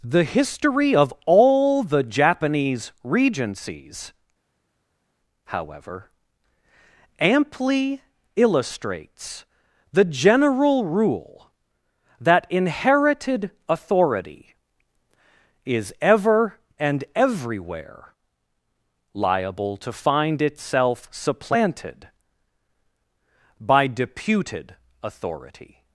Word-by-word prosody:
The 155 +9 +2
history 285 - +1
of 145 -4 +4
all 270 +9 +5
the 150 -7 0
Japanese 140 -1 0
regencies, 125 - -3 1.3
however, - - -11 1.1
amply 270 0 +1 0.3
illustrates 235 +1 -2 0.5
the 200 - +5
general 255 - +3
rule 210 - -3 0.7
that 170 +1 +4
inherited 260 - +1 0.2
authority 170 +2 -1 1.1
is 115 -6 -4
ever 220 +1 +3 0.2
and 145 -1 -2
everywhere 115 - -4 1.0
liable 95 +2 -3
to 120 - -10
find 150 +3 -1
itself 130 -4 -1
supplanted 170 +6 -3 1.5
by 135 +5 +3
deputed 170 - -4 0.3
authority. - - -12
170 Hz, 65 wpm, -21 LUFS, -, 1.5 s, all